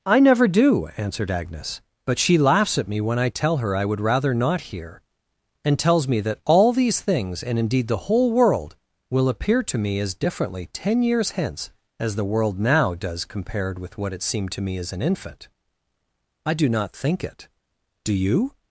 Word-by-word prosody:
"I 215 +7 +6
never 255 -2 +7
do," 225 +5 +4
answered 105 0 -4
Agnes; 85 -4 -6 0.3
"but 125 -2 -1
she 175 -2 +5
laughs 190 +9 +4
at - - -3
me 105 +1 -4
when 115 +3 -1
I 125 0 +1
tell 155 +5 0
her 105 -7 -2
I 100 +1 -1
would 105 0 -2
rather 130 +5 +1
not 125 +10 0
hear; 85 -5 -13 0.6
and 145 -1 +2
tells 165 -2 +3
me 120 -5 +1
that 110 +1 -4
all 195 +10 +6
these 245 -4 +2
things, 105 - -2
and 120 -1 -2
indeed 115 +2 0
the 115 - -4
whole 240 +3 +3
world, 210 - +2 0.4
will 130 0 +2
appear 220 - +1
to 130 - -3
me 100 -2 -2
as 100 -2 -3
differently 95 - -4
ten 225 +6 0
years 235 -3 +1
hence - - -5 0.3
as 110 -2 -3
the 105 -1 -2
world 105 -1 -1
now 125 - +3
does 85 -2 -6
compared 100 -2 -6
with 90 +4 -12
what 100 -1 -4
it 90 - -8
seemed 100 -5 -2
to 100 - -6
me 95 -1 -4
as 90 +1 -6
an 95 +4 -7
infant. 180 +5 -4 1.0
I 155 - +1
do 155 -2 +2
not 110 -5 -2
think 160 +7 -2
it; - - -10 0.6
do 105 - -1
you?" 110 - 0
115 Hz, 200 wpm, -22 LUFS, -, 1.0 s, never